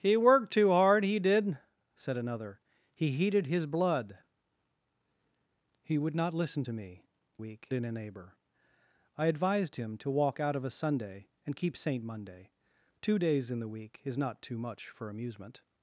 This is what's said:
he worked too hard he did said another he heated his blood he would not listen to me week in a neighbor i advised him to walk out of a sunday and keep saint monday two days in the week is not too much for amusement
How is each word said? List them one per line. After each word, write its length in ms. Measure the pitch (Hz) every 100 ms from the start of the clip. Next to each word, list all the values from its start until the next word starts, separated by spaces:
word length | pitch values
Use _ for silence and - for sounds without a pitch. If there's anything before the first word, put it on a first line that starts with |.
he 160 | 196 220
worked 340 | 233 269 226
too 200 | 214 208
hard 320 | 180 190 214
he 160 | 196 208
did 400 | 185 208 202 139 _ _ _
said 220 | _ - 123
another 420 | 120 120 107 98 _ _ _
he 160 | _ 160
heated 340 | 135 196 202
his 220 | 139 175 156
blood 500 | 160 180 147 104 95 _ _ _ _ _ _ _ _ _ _ _ _ _ _ _ _
he 160 | - 151
would 160 | 156
not 180 | 160 170
listen 300 | 165 165 147
to 120 | 120
me 300 | 113 95 90 _ _ _ -
week 340 | 110 110 -
in 100 | 131
a 80 | 117
neighbor 440 | 113 107 98 92 _ _ _ _ _ _ _ _ -
i 80 | 160
advised 520 | 151 185 202 180 -
him 200 | 113 107
to 140 | 143
walk 280 | 139 143 135
out 160 | 147
of 80 | 139
a 60 | 131
sunday 600 | - 156 139 104 98 - _ -
and 80 |
keep 200 | 143 175 -
saint 280 | 156 131
monday 480 | 113 110 98 90 95 _ _ _ _ _
two 160 | - 214
days 320 | 170 143 123
in 80 | 120
the 100 | 113
week 340 | 110 110 -
is 120 | 139
not 240 | 123 135 107
too 200 | - 117
much 280 | 117 104 -
for 220 | - 107
amusement 540 | 107 120 104 98 - _ _